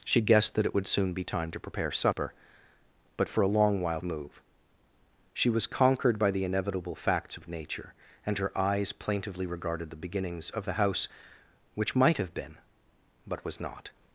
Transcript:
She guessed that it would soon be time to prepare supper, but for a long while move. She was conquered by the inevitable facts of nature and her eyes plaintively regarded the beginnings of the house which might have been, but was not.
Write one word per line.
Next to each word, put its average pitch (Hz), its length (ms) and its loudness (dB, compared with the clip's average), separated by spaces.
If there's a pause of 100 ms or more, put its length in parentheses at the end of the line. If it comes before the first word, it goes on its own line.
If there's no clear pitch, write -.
She - 160 2
guessed 107 340 6
that 104 100 2
it 98 80 0
would 98 140 0
soon 95 260 2
be 90 100 -4
time 82 280 -4
to 85 80 -10
prepare 82 320 -4
supper, 78 420 0 (840)
but 98 120 0
for - 120 0
a 98 100 4
long 104 300 4
while 82 220 -2
move. 78 380 -6 (920)
She - 160 0
was 110 180 2
conquered 127 520 4
by 104 120 4
the 95 140 -2
inevitable 92 500 -2
facts - 420 -2
of - 120 -16
nature - 460 -10 (320)
and 104 120 0
her 98 180 -2
eyes 101 360 0
plaintively 98 540 -4
regarded 85 440 -4
the 80 60 -12
beginnings 87 540 -4
of 110 140 -6
the 95 100 -4
house 101 340 0 (680)
which 107 200 -2
might 131 240 4
have 90 160 -4
been, 73 240 -8 (680)
but 92 180 -4
was 80 140 -6
not. 71 320 -8 (240)